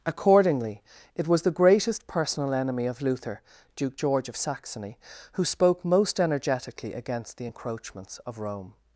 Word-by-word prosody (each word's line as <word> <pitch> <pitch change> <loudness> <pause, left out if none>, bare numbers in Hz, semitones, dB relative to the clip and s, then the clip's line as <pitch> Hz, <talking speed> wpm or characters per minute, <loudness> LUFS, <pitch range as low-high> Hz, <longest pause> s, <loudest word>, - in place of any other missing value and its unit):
Accordingly, 165 - +4 0.3
it - - -4
was 170 -1 +3
the 185 - +3
greatest 200 +6 +4
personal 145 -4 -2
enemy 130 -2 -1
of 125 +1 -7
Luther, 130 -2 -4 0.3
Duke 135 -1 -5
George 135 -4 0
of 120 - -11
Saxony, 120 -6 -6 0.4
who 185 - -1
spoke 180 +1 +2
most 185 +2 +3
energetically 140 -5 -2
against 120 -2 -8
the 125 - -9
encroachments 115 -4 -10
of 120 -3 -11
Rome. 100 -3 -9
135 Hz, 145 wpm, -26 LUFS, 120-175 Hz, 0.4 s, Accordingly